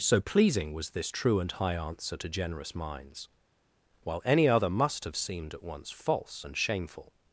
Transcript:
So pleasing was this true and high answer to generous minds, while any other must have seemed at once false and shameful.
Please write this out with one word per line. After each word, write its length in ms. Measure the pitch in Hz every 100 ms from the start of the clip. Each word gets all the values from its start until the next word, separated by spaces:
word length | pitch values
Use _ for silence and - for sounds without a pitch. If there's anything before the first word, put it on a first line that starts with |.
So 160 | - 107
pleasing 540 | - 202 214 113 76
was 160 | 78 78
this 220 | 90 -
true 320 | - 123 104
and 100 | 87
high 240 | - 92
answer 420 | 87 78 82 - 80
to 100 | 85
generous 440 | 87 85 78 69
minds, 540 | 87 80 69 69 - - _ _ _ _ _ _ _
while 160 | 82 82
any 240 | 120 156 147
other 220 | 117 95
must 340 | 98 143 -
have 140 | - -
seemed 360 | - 90 78
at 120 | -
once 260 | 85 76 -
false 560 | - - 151 - -
and 140 | 73 71
shameful. 560 | - 101 85 - - _ _